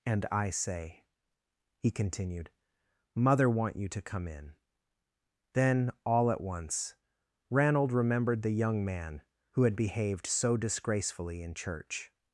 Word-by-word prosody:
And 110 -5 0
I 105 -1 +1
say," 85 -2 -4 0.7
he 120 - +1
continued, 90 -5 -4 0.7
"mother 135 +2 +6
want 115 -3 0
you 100 0 -5
to 105 +2 -7
come 90 -3 -7
in." 75 -1 -14 1.0
Then 130 -1 +4
all 120 +1 +5
at 110 - -1
once 85 -5 -4 0.5
Ranald 140 0 +4
remembered 120 -1 +2
the 110 -1 0
young 110 -2 +1
man 80 -6 -6 0.3
who 130 - +4
had 115 -4 +4
behaved 105 -3 -2
so 120 -1 +3
disgracefully 100 -6 -2
in 85 0 -10
church. - - -7
105 Hz, 130 wpm, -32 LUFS, 90-120 Hz, 1.0 s, mother